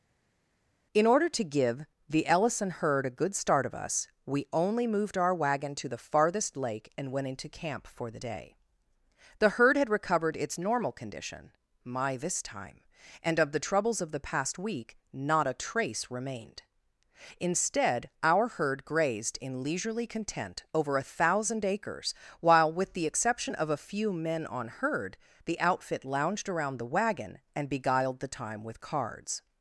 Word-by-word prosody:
In 215 +1 +6
order 285 +9 +7
to 230 - 0
give 140 -2 0 0.2
the 155 +1 +2
Ellison 205 +2 +4
herd 145 -5 +1
a 125 -1 -5
good 190 +7 -1
start - - +4
of - - -6
us, - - -1 0.2
we 140 +2 -2
only 210 +9 +2
moved 205 -2 -1
our 180 +1 +4
wagon 145 -2 0
to 145 - -5
the 120 -4 -8
farthest 155 - +2
lake 110 -5 -5
and 135 -3 -6
went 135 0 -2
into 130 +3 -8
camp 150 -5 -8
for 120 -1 -9
the - - -15
day. - - -9 0.9
The 215 +2 +5
herd 250 +4 +9
had 280 0 +3
recovered 170 -7 +1
its 150 +3 -4
normal 215 - 0
condition 110 -4 -11 0.3
my 130 +2 -2
this 170 +7 -2
time, - - -12 0.4
and 165 -1 +2
of 155 -3 +4
the 155 - 0
troubles 200 +7 +1
of 165 -3 -5
the 145 - -4
past 135 +6 -2
week 195 - -6 0.2
not 150 +1 +2
a 130 - -2
trace 225 - -2
remained. 125 -2 -9 0.8
Instead, 175 - +2
our 165 +9 +6
herd 135 - -2
grazed 125 -9 0
in 130 0 -7
leisurely 220 +9 -2
content 210 - -7
over 145 -3 +1
a 135 - -2
thousand 210 +6 +2
acres, 195 +1 -2 0.2
while 165 -2 +8
with 190 +2 -2
the 170 -4 -2
exception 240 +9 +1
of 155 0 -1
a 145 - -1
few 210 0 -2
men 160 -2 -3
on 120 -2 -6
herd, - - -3 0.3
the 165 +1 -2
outfit 175 -5 +1
lounged 155 +10 -1
around 145 -7 -2
the 120 0 -9
wagon 225 -1 0 0.2
and 145 -2 -3
beguiled 130 -1 +1
the 140 - -6
time 110 -5 -8
with 115 0 -11
cards. - - -4
155 Hz, 170 wpm, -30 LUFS, 135-195 Hz, 0.9 s, herd